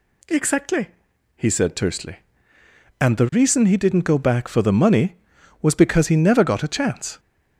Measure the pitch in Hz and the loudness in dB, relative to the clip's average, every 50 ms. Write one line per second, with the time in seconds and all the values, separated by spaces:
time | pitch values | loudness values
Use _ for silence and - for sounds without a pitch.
0 | _ _ _ _ _ - 330 285 - - - 277 277 - 370 320 196 - _ _ | _ _ _ _ _ -4 -4 -4 -2 -2 -4 -4 -4 -4 -4 -4 -4 -6 _ _
1 | _ _ _ _ _ _ _ _ - 113 101 - 95 85 - - 104 87 - - | _ _ _ _ _ _ _ _ -2 -2 0 0 -2 -2 -2 -4 -4 -4 -4 -6
2 | - - 87 _ _ _ _ _ _ _ _ _ _ _ _ _ _ _ _ _ | -14 -16 -18 _ _ _ _ _ _ _ _ _ _ _ _ _ _ _ _ _
3 | 139 123 113 104 123 123 - 233 269 262 - 262 233 190 196 202 - 185 180 180 | 0 0 2 2 0 0 2 0 0 2 2 0 2 2 2 2 0 0 0 0
4 | 175 - 156 143 135 131 120 123 - - - 123 98 107 98 104 143 - 165 113 | 0 0 -2 0 0 0 -2 -2 -4 -2 -2 0 0 2 2 4 4 4 4 2
5 | 139 196 - _ _ _ _ _ _ _ _ _ - 151 - - 170 - - 175 | 0 -2 -6 _ _ _ _ _ _ _ _ _ -2 -2 2 2 2 2 2 -2
6 | 156 - 165 156 156 190 240 254 190 - 104 101 - 151 - - 277 240 127 - | 0 2 0 2 2 2 4 2 2 2 0 -4 -4 -8 -6 -4 -4 -4 -6 -8
7 | - - - _ _ _ _ _ _ _ _ | -12 -14 -14 _ _ _ _ _ _ _ _